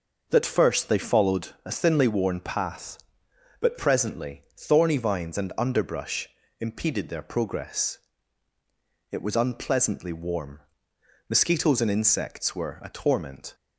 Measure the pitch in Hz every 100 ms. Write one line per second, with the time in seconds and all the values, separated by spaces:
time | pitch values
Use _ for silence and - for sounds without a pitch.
0 | _ _ _ 160 - - 143 - - 104
1 | - 117 98 92 - - - - 170 151
2 | 127 104 92 90 - - 92 - - -
3 | _ _ _ _ _ _ - - 147 131
4 | 117 - 73 71 _ - - 151 165 143
5 | 110 95 82 87 98 - 127 117 87 80
6 | 69 - - _ _ _ 113 - 165 110
7 | 76 82 - 120 110 87 65 - - -
8 | _ _ _ _ _ _ _ _ _ _
9 | _ 95 104 117 123 120 - 131 120 95
10 | 90 82 85 87 71 71 _ _ _ _
11 | _ _ _ - - 170 160 127 110 104
12 | 110 - 78 - - 90 80 73 98 -
13 | 147 120 73 67 - - _